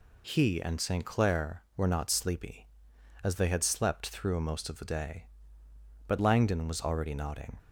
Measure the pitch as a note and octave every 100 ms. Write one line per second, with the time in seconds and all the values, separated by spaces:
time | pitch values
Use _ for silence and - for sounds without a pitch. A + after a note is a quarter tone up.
0 | - - - - C3 E2+ F2 E2 - F2+
1 | - - G#2 E2+ D2+ - _ - F#2 E2+
2 | - - F#2 F2+ - - - - - -
3 | - - G2+ F2+ F2+ F2 - - G#2 -
4 | - - G2 F2 D#2+ D#2 - D2+ - D#2+
5 | D2+ F2 - - - - - - - -
6 | - G2+ G#2 A2+ A2 E2+ D#2+ D#2+ D#2 D#2+
7 | D2+ C#2+ D2 D2 - - -